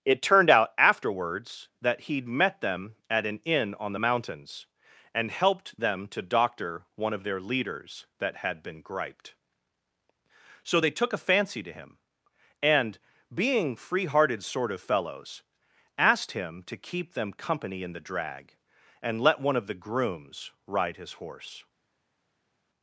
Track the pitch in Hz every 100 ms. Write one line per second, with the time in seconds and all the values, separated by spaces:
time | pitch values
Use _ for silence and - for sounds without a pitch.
0 | - 131 - 196 170 120 113 - 156 -
1 | 120 95 85 95 117 - - _ 120 117
2 | - 143 120 127 185 - 107 90 101 -
3 | _ 113 107 107 165 156 107 101 104 98
4 | 117 123 110 76 71 - - _ _ -
5 | _ 113 113 - 190 185 - - 113 95
6 | 101 117 90 117 117 - 90 82 _ -
7 | 107 104 101 95 95 131 104 76 - -
8 | - _ 95 - 95 85 87 80 76 95
9 | 76 - - _ _ _ _ _ _ _
10 | _ _ _ _ - - - 175 160 -
11 | 240 - - 185 202 117 85 80 69 _
12 | _ _ _ _ _ _ 151 147 117 101
13 | _ _ _ 120 240 254 156 117 - 185
14 | 170 147 151 110 - 139 120 95 - 104
15 | 85 69 - - _ _ _ _ _ -
16 | 175 233 - - 87 85 90 113 - 180
17 | 170 - 107 - - - 101 92 90 85
18 | 78 90 78 69 69 _ _ _ _ _
19 | 120 113 139 143 139 131 101 95 104 123
20 | 120 82 69 - - _ - 98 87 85
21 | 85 - 85 69 - - _ _ _ _
22 | _ _ _ _ _ _ _ _